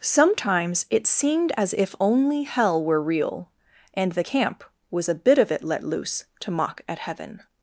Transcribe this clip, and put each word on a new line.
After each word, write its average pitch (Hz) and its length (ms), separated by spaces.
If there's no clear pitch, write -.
Sometimes 185 840
it 220 160
seemed 311 500
as 202 200
if 196 240
only 269 420
hell 208 420
were 156 160
real, 160 520
and 190 200
the 175 100
camp - 420
was 175 180
a 170 120
bit 277 180
of 214 120
it 151 100
let 156 220
loose - 400
to - 140
mock 151 340
at 170 120
heaven." - 440